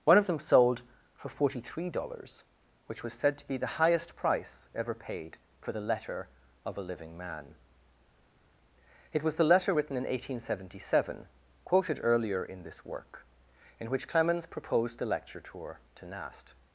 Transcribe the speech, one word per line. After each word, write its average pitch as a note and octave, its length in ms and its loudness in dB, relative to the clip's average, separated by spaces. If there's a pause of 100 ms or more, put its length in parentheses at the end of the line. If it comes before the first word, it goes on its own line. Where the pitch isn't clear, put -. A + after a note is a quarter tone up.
One E3+ 140 10
of G3+ 80 6
them E3 140 0
sold B2 420 6 (320)
for - 160 -12
forty C3 320 0
three E3+ 300 -6
dollars, - 520 -6 (440)
which - 180 -8
was A#2 100 -6
said C#3+ 240 2
to - 100 -18
be C3+ 100 -2
the B2+ 180 -4
highest E3 400 2
price - 580 -2
ever A#2 200 -2
paid E2+ 460 -8 (200)
for - 140 -4
the G#2+ 80 -4
letter G#2 480 -4 (360)
of G2+ 140 -4
a F#2+ 80 -6
living E2 320 -8
man. D#2 380 -10 (1600)
It D3 100 0
was D3+ 140 0
the D#3 140 6
letter F#3 240 6
written D3 240 0
in B2+ 100 -2
eighteen B2 320 -2
seventy F#2+ 480 -6
seven, D#2 400 0 (380)
quoted F3+ 360 2
earlier A2+ 440 2
in F#2 180 -10
this E2 220 -14
work, - 420 -10 (540)
in A2+ 100 -6
which C3 180 -4
Clemens E3 380 0
proposed A#2+ 540 -2
the B2 60 -2
lecture F2 340 -4
tour D#2+ 400 -12 (160)
to - 100 -16
Nast. F2 480 -12 (200)